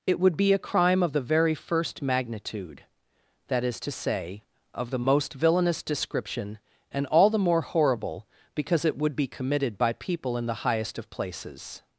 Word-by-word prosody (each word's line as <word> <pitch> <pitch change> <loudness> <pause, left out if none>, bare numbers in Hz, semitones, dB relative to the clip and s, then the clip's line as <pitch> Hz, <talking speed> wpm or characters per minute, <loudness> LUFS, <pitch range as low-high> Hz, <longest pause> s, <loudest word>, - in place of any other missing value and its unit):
"It 185 - +2
would 185 -2 +5
be 200 +2 +4
a 195 - +5
crime 180 0 +3
of 170 - 0
the 150 - +1
very 160 +5 +3
first 165 +2 -3
magnitude, 115 - -3 0.6
that 125 -1 0
is 125 -2 -2
to - - -5
say, 95 +5 -4 0.3
of 120 0 -5
the 130 - -2
most 135 +3 +2
villainous 165 +4 +3
description, 110 -7 -4 0.3
and 140 0 -2
all 175 +8 +7
the 220 - +1
more 175 -4 +3
horrible 125 - 0 0.3
because 150 +2 0
it 160 - +1
would 150 -1 0
be 145 -3 0
committed 130 -4 -2
by 115 -1 +3
people 130 -4 -4
in 120 - -3
the 115 -3 -4
highest 110 -1 -1
of - - -9
places. - - -8
140 Hz, 180 wpm, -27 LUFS, 120-165 Hz, 0.6 s, all